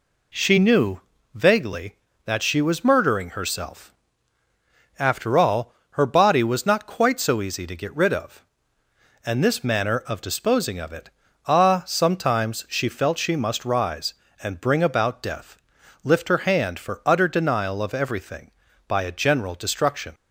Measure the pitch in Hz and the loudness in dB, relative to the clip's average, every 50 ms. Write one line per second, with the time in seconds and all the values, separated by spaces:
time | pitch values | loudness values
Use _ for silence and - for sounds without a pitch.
0 | _ _ _ _ _ _ - - - - 196 190 190 220 240 196 117 98 95 - | _ _ _ _ _ _ -6 -4 2 4 4 6 6 6 6 4 4 2 -2 -8
1 | _ _ _ _ _ _ _ 110 - 175 220 196 135 104 95 87 87 98 _ _ | _ _ _ _ _ _ _ 2 4 4 4 4 0 -6 -8 -8 -10 -12 _ _
2 | _ _ _ _ _ - 110 110 - - - 147 147 160 170 - - 247 269 262 | _ _ _ _ _ -4 -4 -2 -2 0 0 0 0 0 -2 0 2 2 4 4
3 | 208 147 110 98 90 87 - 104 90 - - - 85 - - - - - _ _ | 4 2 0 0 -4 -8 -8 -8 -6 -6 -6 -6 -8 -12 -12 -18 -20 -20 _ _
4 | _ _ _ _ _ _ _ _ _ _ _ _ _ _ _ _ _ _ _ - | _ _ _ _ _ _ _ _ _ _ _ _ _ _ _ _ _ _ _ -2
5 | 139 135 127 - - 113 120 160 180 120 101 139 120 _ _ _ _ _ _ - | -2 -2 -2 -2 -2 0 4 4 4 4 2 -2 -4 _ _ _ _ _ _ 0
6 | 143 123 - 165 196 208 185 135 117 113 123 127 - - 208 214 - - - - | 0 4 4 4 4 6 4 2 2 2 0 -2 0 0 0 0 -2 -14 -2 0
7 | 226 247 262 - - - 127 110 98 95 - - 90 87 92 82 101 98 - 147 | 2 2 2 0 0 0 0 0 -2 -6 -6 -8 -8 -10 -10 -10 -10 -10 -2 0
8 | 175 196 127 76 - - - - _ _ _ _ _ _ _ _ _ _ _ _ | 0 0 0 -2 -6 -10 -20 -20 _ _ _ _ _ _ _ _ _ _ _ _
9 | _ _ _ _ _ 120 117 123 160 240 226 - - 123 113 104 98 104 113 127 | _ _ _ _ _ -4 0 2 2 2 0 0 -2 0 0 0 0 0 -2 -2
10 | - - 113 - - 98 - - - 214 254 254 165 120 95 90 80 76 - - | -2 -6 -8 -8 -6 -10 -10 -4 0 0 0 0 0 -4 -6 -8 -10 -10 -12 -14
11 | - - _ _ _ _ _ _ _ - 147 170 185 190 190 180 - - - - | -16 -18 _ _ _ _ _ _ _ 0 2 4 4 4 2 0 -4 -6 -2 0
12 | 165 170 185 180 - 135 120 113 110 113 113 - - _ - - - 117 - - | 0 0 0 0 0 0 0 0 0 -2 -6 -8 -10 _ -6 -4 -4 -4 -2 -2
13 | 139 143 165 - - - 165 156 113 107 117 - - 120 120 123 110 90 78 78 | -2 -2 0 -2 -4 -4 -2 -2 -2 -4 -4 -4 -2 -2 0 0 0 -2 -4 -6
14 | - - - _ _ _ _ _ - 107 92 82 - 123 143 156 175 165 - 113 | -8 -10 -10 _ _ _ _ _ -8 -8 -8 -2 0 0 2 2 2 2 2 2
15 | 110 120 123 _ - 104 78 73 - - - _ _ _ _ _ _ - - _ | 0 0 -2 _ -8 -8 -8 -8 -12 -20 -20 _ _ _ _ _ _ -20 -20 _
16 | _ 131 156 - - - 185 - - 190 190 170 113 92 87 - - - 101 - | _ 2 2 2 4 0 0 0 2 0 2 2 0 -2 -4 -8 -10 -10 -10 -2
17 | _ 147 165 175 185 170 - 170 160 156 127 107 98 95 95 101 107 101 - 131 | _ 2 4 4 2 0 0 0 0 0 0 0 -2 -2 -2 -4 -4 -4 -2 -4
18 | 139 127 120 95 - - 87 78 76 - _ _ _ _ _ _ _ _ 104 98 | -4 -4 -4 -8 -8 -10 -16 -16 -16 -20 _ _ _ _ _ _ _ _ -2 -2
19 | 92 90 85 - - 143 147 131 101 92 87 - - 101 - - 151 143 - - | -2 -4 -6 0 2 2 2 2 -2 -6 -8 -6 -6 -6 -2 0 0 -2 -2 -4
20 | - 85 80 _ _ _ | -14 -14 -16 _ _ _